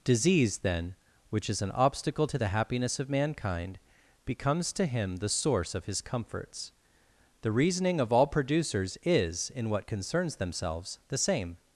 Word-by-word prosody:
Disease, 125 Hz, -, +5 dB
then, 90 Hz, -1 st, -2 dB, 0.3 s
which 105 Hz, 0 st, -2 dB
is 105 Hz, -2 st, -1 dB
an 100 Hz, -2 st, -2 dB
obstacle 145 Hz, +5 st, +2 dB
to 145 Hz, -1 st, -3 dB
the 115 Hz, -6 st, 0 dB
happiness 125 Hz, +5 st, 0 dB
of 140 Hz, -1 st, -4 dB
mankind, 105 Hz, -, -2 dB, 0.5 s
becomes 145 Hz, +5 st, 0 dB
to 200 Hz, -, +1 dB
him 110 Hz, -, -2 dB
the 105 Hz, +3 st, -3 dB
source -, -, +2 dB
of -, -, -6 dB
his 100 Hz, -1 st, -2 dB
comforts. 120 Hz, -5 st, -7 dB, 0.7 s
The 110 Hz, -, -1 dB
reasoning 180 Hz, -, +3 dB
of 120 Hz, -3 st, +1 dB
all 130 Hz, +4 st, +8 dB
producers 140 Hz, -, 0 dB
is, 90 Hz, -, +2 dB
in 115 Hz, -4 st, -4 dB
what 105 Hz, -2 st, -2 dB
concerns 145 Hz, -, -2 dB
themselves, 85 Hz, -1 st, -5 dB
the -, -, -2 dB
same. 85 Hz, -1 st, +1 dB
115 Hz, 160 wpm, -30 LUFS, 95-145 Hz, 0.7 s, all